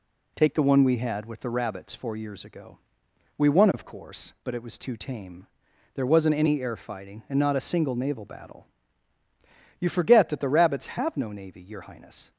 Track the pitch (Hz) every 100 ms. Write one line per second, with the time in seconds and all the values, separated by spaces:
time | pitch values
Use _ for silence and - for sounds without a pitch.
0 | _ _ _ - 156 - 139 139 135 120
1 | 120 104 110 110 123 120 120 95 - -
2 | 120 110 107 101 110 101 101 98 _ _
3 | _ _ _ - 147 147 208 127 - 101
4 | 82 - - _ - 120 117 - - 113
5 | - 120 92 90 104 _ _ _ _ -
6 | 127 160 156 151 151 147 127 113 - 95
7 | 98 104 - 139 143 139 - 175 147 120
8 | 135 127 95 92 90 - _ _ _ _
9 | _ _ _ _ _ _ _ _ 175 180
10 | 156 233 175 147 135 147 170 143 - -
11 | 294 - 113 104 95 95 92 104 - 85
12 | 82 - -